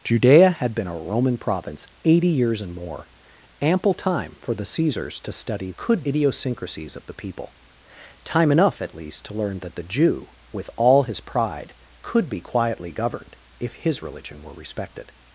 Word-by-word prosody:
Judea 130 +10 +8
had 125 -9 -3
been 110 -4 -4
a 85 -1 -7
Roman 120 +9 -1
province - - -5 0.2
eighty 170 +2 +5
years 120 -8 +1
and 95 -4 -9
more, 85 -3 -11 0.5
ample 185 +6 +3
time 185 -1 -3
for 120 - -4
the 105 - -7
Caesars 160 -2 +1
to - - -8
study 95 -1 0
could 230 -9 0
idiosyncrasies 130 - -1
of - - -18
the - - -13
people, - - -11 0.7
time 160 -2 +3
enough, 180 +7 +4
at - - -7
least, 80 -1 -7
to 105 - -10
learn 100 -3 -4
that 90 -2 -12
the 85 - -7
Jew, 95 - +1 0.2
with - - -8
all 130 +4 +6
his 110 -7 -4
pride, - - -4 0.3
could 230 - 0
be 105 - -6
quietly 115 -6 -2
governed - - -6 0.2
if 120 -1 -6
his 160 -4 -2
religion 75 0 -12
were 70 -2 -15
respected. - - -8
120 Hz, 170 wpm, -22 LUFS, -, 0.7 s, Judea